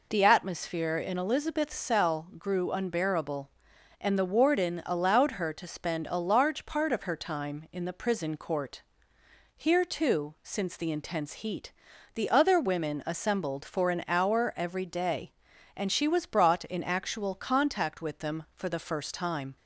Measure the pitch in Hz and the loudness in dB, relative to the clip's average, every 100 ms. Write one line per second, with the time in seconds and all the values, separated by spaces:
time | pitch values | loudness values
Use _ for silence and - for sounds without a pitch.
0 | _ 214 196 226 190 170 - 170 160 160 | _ 4 6 6 4 -6 -6 -2 0 0
1 | 123 180 185 269 302 311 294 - - 220 | -2 -2 0 0 0 -2 -2 -4 0 2
2 | 170 160 165 165 196 190 180 190 190 170 | 4 0 -6 -10 -2 0 0 -2 -2 0
3 | 190 180 151 143 139 _ _ - - _ | 0 0 -2 -6 -6 _ _ -20 -20 _
4 | 202 196 185 208 277 277 175 170 - 175 | 0 2 2 4 4 4 0 -2 -4 0
5 | 185 220 285 220 160 156 175 - 170 165 | 4 4 4 0 -4 -6 -12 -6 -4 -4
6 | 160 175 175 220 294 285 - 302 311 240 | -2 -2 2 2 2 -2 -6 -2 0 -2
7 | - 160 - 151 147 147 160 185 175 180 | -2 -6 -4 -6 -4 -8 -8 -6 -6 -4
8 | 240 226 156 156 - 156 135 - _ _ | -2 -2 -2 -6 -2 -2 -2 -12 _ _
9 | _ _ _ - _ _ 311 359 359 - | _ _ _ -20 _ _ 4 4 2 0
10 | 311 165 147 - - - 185 - 165 151 | 2 2 0 -10 -8 -4 -4 -2 -2 -2
11 | - 175 147 - 220 180 - _ - - | -4 -4 -6 -6 -6 -6 -10 _ -20 -20
12 | - - 226 247 311 359 226 180 156 147 | -12 -4 2 4 6 4 4 2 0 -2
13 | - 170 220 202 151 135 - - 180 175 | -4 -2 0 0 -2 -6 -4 0 2 0
14 | - 175 190 226 240 - 175 185 185 175 | 0 2 2 2 0 -2 -4 -4 -6 -2
15 | 180 139 - _ _ - - - 196 - | -2 -2 -6 _ _ -20 -20 -6 -2 0
16 | 302 339 - 214 170 175 - 180 - 180 | 2 0 2 4 6 4 -2 -6 -2 -4
17 | - 226 202 185 - 262 294 214 160 - | -4 -4 -4 -6 0 0 2 0 -4 -2
18 | 160 - 151 156 160 _ 185 165 - 156 | -8 -4 -4 -4 -8 _ -4 -4 -4 -6
19 | - - 175 156 135 131 | -6 -6 -4 -2 -6 -10